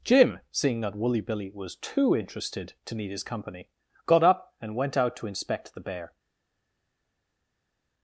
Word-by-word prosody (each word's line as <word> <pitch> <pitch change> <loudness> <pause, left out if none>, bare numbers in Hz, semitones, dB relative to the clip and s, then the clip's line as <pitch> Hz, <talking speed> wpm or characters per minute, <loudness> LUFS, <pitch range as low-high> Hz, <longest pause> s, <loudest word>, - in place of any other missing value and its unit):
Jim, 255 +1 +7
seeing 125 -6 +1
that 105 -2 -3
Woolly 115 +1 +1
Billy 105 -4 -5
was 95 -3 -9
too - - +2
interested - - -5
to - - -7
need 105 -3 -5
his 100 - -5
company, 100 -6 -9 0.4
got 165 0 +7
up 185 +1 +5
and 110 -1 -8
went 135 +2 -1
out 125 -2 +2
to 110 - -7
inspect 100 -2 -5
the - - -11
bear. 90 -3 -8
110 Hz, 155 wpm, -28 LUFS, 100-130 Hz, 0.4 s, Jim